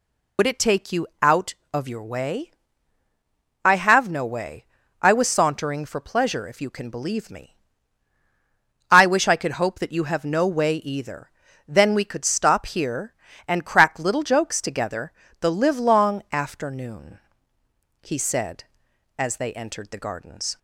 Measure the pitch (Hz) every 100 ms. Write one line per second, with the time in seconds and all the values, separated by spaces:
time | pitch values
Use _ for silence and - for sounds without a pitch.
0 | _ _ _ - 226 254 226 190 - 180
1 | 160 _ 147 165 185 - _ 147 131 117
2 | 110 123 135 214 339 _ _ _ _ _
3 | _ _ _ _ _ _ 185 190 196 233
4 | 233 156 120 120 85 76 _ _ _ _
5 | 180 226 240 - 160 143 151 143 151 147
6 | - - 254 131 98 - 131 - 123 120
7 | 147 220 - 90 64 _ _ _ _ _
8 | _ _ _ _ _ _ _ _ _ 180
9 | 190 190 - 165 165 135 185 - 175 165
10 | 143 156 147 156 185 156 156 160 143 139
11 | 117 87 - _ _ _ - 147 208 208
12 | 202 160 - - 160 185 - 185 131 120
13 | 214 _ _ - - 175 - 185 160 -
14 | 165 269 302 262 330 - - 135 113 113
15 | 151 _ _ _ 170 170 285 262 233 214
16 | 208 202 - 147 143 - 147 131 123 101
17 | 71 - _ _ _ _ _ _ _ _
18 | - 139 - 131 95 82 _ _ _ _
19 | _ - 131 - 123 117 113 - 101 101
20 | 107 87 - 92 - -